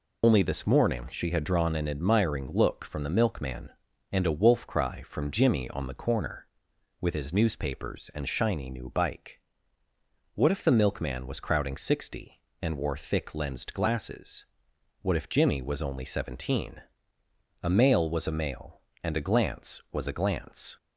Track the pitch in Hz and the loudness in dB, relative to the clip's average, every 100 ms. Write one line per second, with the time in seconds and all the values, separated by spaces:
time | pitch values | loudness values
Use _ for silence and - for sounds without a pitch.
0 | _ _ 117 110 85 78 - 135 107 62 | _ _ 6 6 4 0 2 4 4 0
1 | 58 - 85 80 76 87 82 78 76 71 | -6 -4 -2 0 2 2 2 0 -2 0
2 | 90 110 85 71 67 90 107 - - 78 | 2 4 2 -2 -2 2 2 2 -8 -4
3 | 73 95 117 - 67 60 - _ _ _ | 0 2 2 0 -6 -6 -12 _ _ _
4 | _ 95 87 78 110 120 - - 65 65 | _ 0 2 4 4 4 0 -2 -2 -6
5 | 62 - 73 98 131 78 60 - 65 67 | -10 -6 -4 2 2 2 -2 -6 -6 -6
6 | - 113 78 - _ _ _ _ _ _ | -2 -2 -2 -8 _ _ _ _ _ _
7 | 90 80 69 90 113 - 71 65 60 - | -2 -2 0 2 2 2 -4 -4 -8 -8
8 | - 76 71 - 113 82 65 64 64 - | -10 -6 -6 -2 0 0 -4 -8 -4 -2
9 | 85 69 - - _ _ _ _ _ _ | -2 -4 -18 -20 _ _ _ _ _ _
10 | _ _ _ - 139 196 - 117 104 - | _ _ _ 0 2 4 4 4 4 0
11 | 76 65 64 67 - 78 67 67 - 147 | -4 -4 -4 -6 0 0 0 -2 0 0
12 | - - - _ _ _ 82 73 73 69 | -2 -8 -12 _ _ _ -4 -2 -2 -4
13 | - 95 - 76 71 64 - - 107 117 | -2 -4 -2 -6 -4 -4 -6 -2 -2 0
14 | - - - - - _ _ _ _ _ | -4 -6 -8 -10 -10 _ _ _ _ _
15 | 92 82 - 139 160 71 65 71 76 65 | 0 0 0 2 2 2 -4 -4 -4 -4
16 | 65 78 - - - 127 55 - - _ | -2 -2 -4 -6 -2 -2 -4 -12 -20 _
17 | _ _ _ _ _ _ 87 95 135 104 | _ _ _ _ _ _ 0 4 6 4
18 | 82 82 82 78 76 65 - - _ _ | 2 0 -2 -2 -4 -6 -14 -20 _ _
19 | 82 78 80 117 85 53 - - _ 76 | -4 -2 2 2 2 -2 -4 -4 _ -4
20 | 71 69 101 76 - - - - _ | -4 -2 0 -2 -6 -4 -4 -6 _